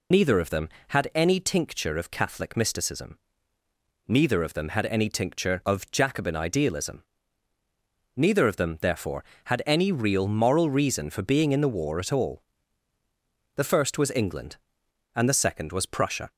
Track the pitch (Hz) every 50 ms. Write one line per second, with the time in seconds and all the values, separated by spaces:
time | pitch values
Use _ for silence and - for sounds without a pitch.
0 | _ _ 175 196 202 143 110 90 82 - 85 78 78 - - - _ - - 143
1 | 135 - _ 160 165 180 185 190 185 - - 180 151 - - - - 82 76 78
2 | - - - - 107 - - - 90 - - 117 110 - - 90 87 - 67 -
3 | 64 - - _ _ _ _ _ _ _ _ _ _ _ _ _ _ _ _ _
4 | _ - 104 135 160 139 110 87 82 76 - 78 78 80 90 107 101 - - 110
5 | 110 107 - - 101 87 - - - 92 92 90 _ 101 101 95 - _ - -
6 | 135 135 - - 101 87 80 80 82 85 - 139 147 123 80 71 - - - -
7 | _ _ _ _ _ _ _ _ _ _ _ _ _ _ _ _ _ _ _ _
8 | _ _ _ 123 147 196 220 202 143 107 95 - 90 82 80 - - 90 80 -
9 | - 80 69 69 - - - _ _ - 123 123 - 147 151 165 185 202 185 131
10 | 110 104 98 95 95 101 104 107 113 123 139 165 170 151 131 143 147 135 - -
11 | 73 76 - - 98 - 135 147 160 147 135 143 147 139 110 90 78 76 78 87
12 | 95 - 143 135 107 73 67 - _ _ _ _ _ _ _ _ _ _ _ _
13 | _ _ _ _ _ _ _ _ _ _ _ - 139 - - 160 139 - - -
14 | 147 135 - 127 107 90 78 69 60 - - _ _ _ _ _ _ _ _ _
15 | _ _ _ 117 117 131 135 - - 104 - - 80 76 87 95 - _ - -
16 | 104 - - - - - _